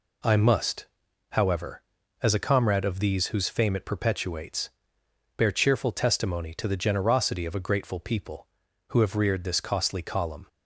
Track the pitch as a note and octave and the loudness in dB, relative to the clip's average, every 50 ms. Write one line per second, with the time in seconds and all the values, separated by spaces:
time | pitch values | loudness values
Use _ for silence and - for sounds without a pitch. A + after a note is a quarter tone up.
0 | _ _ _ _ - A#2+ G#2+ G#2 G#2 A#2+ A#2 - - - - - - _ _ _ | _ _ _ _ 2 4 4 6 6 6 6 4 2 -6 -8 -8 -14 _ _ _
1 | _ _ _ _ _ _ - A2 G#2 F#2+ F2 D#2+ - C#2 - - _ _ _ _ | _ _ _ _ _ _ 0 2 2 2 2 -2 -4 -8 -12 -14 _ _ _ _
2 | _ _ _ _ - A2+ G2+ G2+ - - C#3+ C3 A#2+ A2 G2+ G2 G2 G2+ F#2 F#2+ | _ _ _ _ 0 0 2 0 2 2 2 4 4 2 2 2 0 -2 -2 0
3 | G#2 G2+ G2 F#2+ - - - G#2 F#2+ - - - A2+ G#2 F#2+ F#2+ - - G#2 - | 0 0 0 0 -2 -2 -2 -2 -2 -2 -2 0 0 0 0 -2 -4 -6 -8 -2
4 | - A#2 G#2+ - - F#2 E2 D#2+ D#2 - - - - - _ _ _ _ _ _ | 0 -2 -2 0 -4 -6 -6 -6 -10 -8 -8 -8 -8 -8 _ _ _ _ _ _
5 | _ _ _ _ _ _ _ - A#2 G#2 - - - C#3 C3+ - - A#2+ - - | _ _ _ _ _ _ _ 0 0 2 2 2 2 2 2 2 0 -4 -2 0
6 | - A#2+ - - - F#2+ F2 E2+ E2 D#2+ E2 - - G2+ G2 F#2 - A2 G2+ G2 | 0 0 0 0 -2 -2 -2 -4 -4 -6 -8 -6 -4 -2 -2 0 0 0 0 2
7 | F#2+ A2 B2 C3+ - - - F2 E2+ E2 F2 G2+ F#2 - G2+ G2+ - - F#2+ F2 | 2 2 2 2 0 -2 -4 -4 -4 -4 -4 -6 -2 -2 -2 -2 -2 -6 -8 -8
8 | _ - A#2+ G#2 _ - D2+ - - _ _ _ _ _ _ _ _ _ - A#2+ | _ -2 -4 -4 _ -6 -12 -12 -14 _ _ _ _ _ _ _ _ _ 4 4
9 | A2 G2 G#2 G#2+ G#2+ G2+ F#2+ F#2 F2 F2+ E2+ - - - G#2 F#2 - - - F2+ | 4 4 2 2 2 2 2 0 -2 -4 -4 -4 -2 -2 -2 -2 -2 -2 -4 -6
10 | E2 - - G2+ F2 E2 D2+ D2+ - _ _ _ _ | -6 -4 -2 -2 -2 -2 -6 -10 -14 _ _ _ _